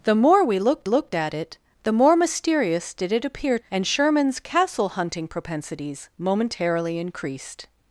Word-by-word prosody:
The 215 - +3
more 325 - +7
we 210 - +1
looked 245 +2 0
looked 245 - 0
at 155 -2 -2
it 155 +2 -8 0.2
the 220 - 0
more 280 +9 +7
mysterious 310 - 0
did 185 +2 -5
it 235 +4 0
appear 270 -3 -2
and 190 0 -2
Sherman's 285 +1 +2
castle 340 - 0
hunting 170 -3 -5
propensities 155 -3 -9
momentarily 170 -4 -1
increased. 160 -6 -9
195 Hz, 150 wpm, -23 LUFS, 170-280 Hz, 0.2 s, more